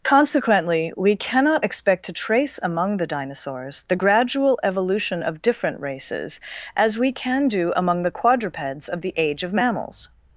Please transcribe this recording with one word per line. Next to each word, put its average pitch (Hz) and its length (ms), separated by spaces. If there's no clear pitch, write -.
Consequently 196 920
we 202 180
cannot 285 500
expect 190 420
to 185 60
trace 240 500
among 180 360
the 170 80
Dinosaurs, 139 800
the 185 80
gradual 247 680
evolution 190 640
of 156 180
different 190 380
races, 135 600
as 220 220
we 254 140
can 262 360
do 180 280
among 175 280
the 180 80
quadrupeds 170 760
of 165 140
the 180 140
Age 151 280
of 180 100
Mammals. 226 560